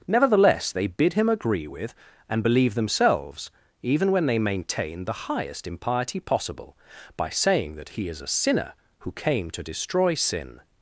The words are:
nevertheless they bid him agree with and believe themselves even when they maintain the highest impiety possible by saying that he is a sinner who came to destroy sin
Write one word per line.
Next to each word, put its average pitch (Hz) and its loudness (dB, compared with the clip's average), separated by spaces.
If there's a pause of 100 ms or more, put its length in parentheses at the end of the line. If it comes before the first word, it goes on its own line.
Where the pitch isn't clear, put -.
nevertheless 208 6
they 95 0
bid 151 2
him 220 2
agree 110 0
with 76 -8 (360)
and 110 0
believe 120 4
themselves 107 0 (320)
even 151 2
when 180 2
they 117 2
maintain 95 -2
the - -4
highest 98 -6
impiety 123 -4
possible - -4 (400)
by 82 -4
saying 101 0
that 76 -12
he 101 -6
is 73 -8
a 67 -10
sinner - -2 (260)
who - -8
came 104 -2
to - -8
destroy 175 0
sin 65 -4 (220)